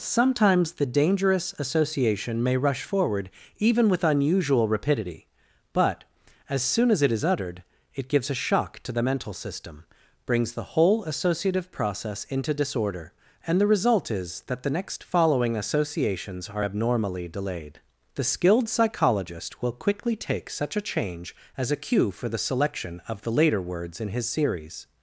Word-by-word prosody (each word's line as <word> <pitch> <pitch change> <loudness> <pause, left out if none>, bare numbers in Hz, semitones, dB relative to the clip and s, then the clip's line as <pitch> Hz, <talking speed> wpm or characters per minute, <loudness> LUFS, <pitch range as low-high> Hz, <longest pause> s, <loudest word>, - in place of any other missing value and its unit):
Sometimes 210 -9 +4
the 145 - -1
dangerous 185 +7 +2
association 130 -7 0
may 125 +1 +2
rush 140 0 +1
forward 105 - -1 0.3
even 230 +1 +4
with 180 -3 +2
unusual 145 -5 +3
rapidity 110 - -1 0.5
but, - - +1 0.4
as 135 -2 0
soon 235 - +3
as 205 -10 +3
it 140 - +5
is 110 -2 -1
uttered, 90 -2 -1 0.3
it 135 -2 -7
gives 145 -1 +1
a 130 - -2
shock - - 0
to - - -8
the 120 0 -1
mental 130 -4 -1
system, 75 -4 -10 0.4
brings 120 -1 0
the - - -8
whole 190 +7 +5
associative 180 +3 -1
process 105 0 -4
into 135 +2 -2
disorder, 110 - -2 0.3
and 175 +4 +2
the 205 - +5
result 215 +1 +3
is 90 -5 -4
that 125 0 -5
the 140 - -1
next 180 +7 -4
following 145 -9 +2
associations 105 - -2
are 105 0 -2
abnormally 100 -3 -1
delayed. 85 -4 -7 0.3
The - - -2
skilled 220 +6 +4
psychologist 110 - 0
will 125 -1 -1
quickly 205 - -1
take 220 - -4
such 145 +8 -4
a - - +2
change 90 - -5 0.2
as 130 +2 -1
a - - +1
cue 220 - +1
for 120 - -6
the 115 0 -4
selection 125 - -2
of 110 -2 -6
the 115 - -3
later 150 -7 +4
words 85 -1 -7
in 110 -2 -4
his 120 +2 -2
series. 85 - -2
130 Hz, 160 wpm, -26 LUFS, 105-170 Hz, 0.5 s, it